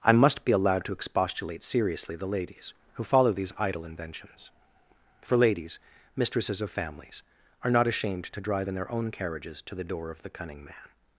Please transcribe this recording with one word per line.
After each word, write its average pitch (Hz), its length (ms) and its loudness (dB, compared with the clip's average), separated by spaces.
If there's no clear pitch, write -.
I 113 80 8
must 117 340 6
be 120 60 2
allowed 95 340 2
to 101 80 -6
expostulate 90 680 -2
seriously 92 540 -2
the 85 100 -8
ladies, 95 480 -6
who 117 100 -8
follow 131 280 6
these 92 260 -2
idle 95 280 -4
inventions; 82 640 -14
for - 160 2
ladies, 101 420 2
mistresses 110 460 0
of 107 100 -4
families, 76 500 -8
are 123 80 2
not 120 160 6
ashamed 98 380 -2
to - 160 -10
drive 98 280 -2
in 95 60 -2
their 92 160 -4
own 117 220 -2
carriages 82 520 -6
to - 120 -10
the 90 80 -6
door 82 260 -6
of 80 120 -12
the 95 80 -10
cunning 73 340 -12
man. 76 100 -16